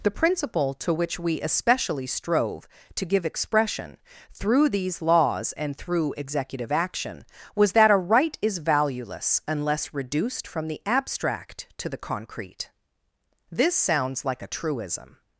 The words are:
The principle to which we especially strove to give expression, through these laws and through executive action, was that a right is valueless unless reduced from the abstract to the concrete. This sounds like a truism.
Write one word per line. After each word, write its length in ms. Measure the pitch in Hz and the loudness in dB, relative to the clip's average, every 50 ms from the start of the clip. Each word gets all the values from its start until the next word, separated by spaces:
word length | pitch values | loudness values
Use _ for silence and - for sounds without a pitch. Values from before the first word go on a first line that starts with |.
| - | 0
The 80 | 208 | 0
principle 600 | - - - 339 370 - - 233 - 165 143 135 139 | 0 2 2 2 2 0 -4 -2 0 0 0 0 -2
to 180 | _ - - 165 | _ -2 -2 0
which 260 | 160 170 170 - - | 0 0 -2 -2 -4
we 220 | 170 170 165 143 | -2 -2 -2 -2
especially 640 | - 160 - - - 233 247 254 - - 156 139 131 | -2 -2 -4 0 2 2 2 2 0 -4 -4 -4 -4
strove 600 | 127 - - - 170 170 151 120 107 87 78 - - - - - _ - | -4 -6 -6 -2 0 0 0 0 0 -4 -8 -12 -18 -20 -20 -20 _ -6
to 100 | - 185 | -6 -2
give 200 | 165 196 190 170 | 0 0 0 0
expression, 760 | - - - - - - 214 220 208 - - 85 78 - _ _ - - - - - | -2 -4 -4 -6 2 2 2 2 2 -2 -6 -8 -10 -14 _ _ -20 -20 -20 -20 -20
through 380 | - - - 202 240 277 302 285 | -12 -4 0 2 4 4 4 4
these 320 | 202 196 185 185 165 - | 2 0 -2 -2 -4 -2
laws 520 | 165 160 170 170 147 123 98 92 110 - - | 2 4 6 6 6 4 2 -2 -4 -6 -6
and 240 | - 151 147 139 | -4 -6 -6 -6
through 380 | - - 175 180 170 160 147 - | -8 -4 -2 0 0 0 0 -2
executive 580 | - 139 135 147 147 127 - - 123 120 117 | -4 -6 -2 -2 -4 -2 -2 -6 -6 -2 0
action, 520 | 143 160 175 185 - - - 120 87 71 - _ - - - - _ | 0 0 0 -2 -4 -8 -8 -8 -8 -10 -16 _ -20 -20 -20 -8 _
was 200 | 202 208 202 | 2 2 6
that 180 | - 220 220 214 | 8 6 8 8
a 60 | 208 | 8
right 420 | 190 180 175 214 247 320 320 - _ | 4 4 4 4 4 4 2 -2 _
is 180 | - 220 196 180 | -2 -2 -2 -2
valueless 840 | 147 165 151 147 151 143 131 123 120 95 90 - - - - - _ | 0 2 4 4 4 2 0 -4 -6 -8 -8 -6 -2 -2 -2 -2 _
unless 460 | - 156 147 147 147 151 151 - - | -2 -2 0 0 0 0 -2 -2 -6
reduced 540 | - 143 131 127 - 147 196 247 - - - | -6 -6 -4 0 0 0 0 0 -4 -6 -12
from 220 | - - 170 156 160 | -6 -6 -6 -4 -4
the 120 | 156 - _ | -6 -6 _
abstract 800 | 196 233 269 262 - - - - 143 113 90 - - - - - _ _ - | 0 0 0 0 -2 -6 -2 -2 -2 -2 -4 -8 -14 -16 -16 -16 _ _ -10
to 100 | - 151 | -8 -8
the 80 | 135 | -8
concrete. 760 | - - - - 104 110 - - - 101 90 - _ - - _ _ _ _ _ _ _ _ _ _ _ _ _ _ _ _ | -8 -6 -6 -6 -6 -6 -10 -10 -10 -10 -10 -10 _ -14 -14 _ _ _ _ _ _ _ _ _ _ _ _ _ _ _ _
This 240 | 165 170 277 349 - | -2 0 0 2 2
sounds 500 | - - - 165 143 131 131 135 - - | 0 0 0 0 0 0 -2 -4 -4 -4
like 160 | 135 127 - | -4 -4 -4
a 60 | - | -6
truism. 760 | - - - - 160 147 120 101 87 - - 65 - - _ _ _ _ | -10 -8 -4 -2 -2 -2 -2 -4 -6 -6 -8 -10 -16 -20 _ _ _ _